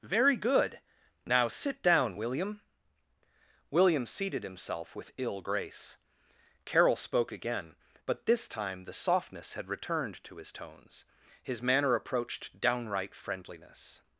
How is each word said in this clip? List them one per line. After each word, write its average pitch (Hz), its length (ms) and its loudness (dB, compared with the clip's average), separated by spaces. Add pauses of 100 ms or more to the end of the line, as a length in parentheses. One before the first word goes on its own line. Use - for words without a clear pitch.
"Very 226 320 4
good! 196 440 2 (460)
Now, 123 220 4
sit - 340 -4
down, 135 360 4
William." 139 460 -4 (1080)
William 160 360 6
seated 151 380 -4
himself 92 520 -6
with 101 220 -10
ill 107 240 -2
grace. 95 580 -6 (680)
Carroll 160 300 6
spoke - 360 0
again, 101 440 -6 (300)
but - 200 -2
this 233 220 2
time 95 360 -4
the 92 100 -10
softness 175 600 -2
had 98 140 -6
returned 113 560 -4
to 87 140 -12
his 80 140 -10
tones. - 540 -14 (360)
His 123 200 -6
manner 127 340 4
approached - 640 -4
downright 113 560 0
friendliness. - 840 -10 (180)